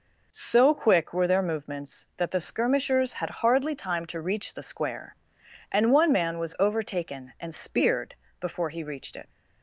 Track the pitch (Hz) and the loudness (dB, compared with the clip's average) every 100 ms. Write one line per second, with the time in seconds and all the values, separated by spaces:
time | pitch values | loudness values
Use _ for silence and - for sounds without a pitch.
0 | _ _ _ - - 233 269 294 226 175 | _ _ _ -2 2 6 6 4 4 4
1 | - 180 180 190 180 156 147 143 143 - | 2 -2 2 2 0 -4 -4 -6 -2 -2
2 | - - 175 180 - - 240 277 - 262 | -4 -4 -2 0 0 0 0 2 2 0
3 | 254 - 160 - 226 262 285 294 190 170 | 0 -2 -6 0 2 2 0 -6 -4 -4
4 | 170 165 160 208 - - 139 - 143 117 | -4 -6 -4 -2 -4 -4 -8 -4 -4 -4
5 | - - _ _ - - - 208 226 277 | -12 -20 _ _ -20 -20 -4 0 4 4
6 | 330 214 165 170 165 - 208 220 214 185 | 4 2 0 -2 -6 2 2 2 -2 -4
7 | 165 135 127 - 170 156 - 233 262 127 | -4 -10 -12 -12 -4 -2 0 2 2 0
8 | 120 - _ _ 175 - 160 165 151 139 | -4 -16 _ _ -8 -4 -4 -4 -8 -8
9 | - - - _ _ _ | -8 -10 -16 _ _ _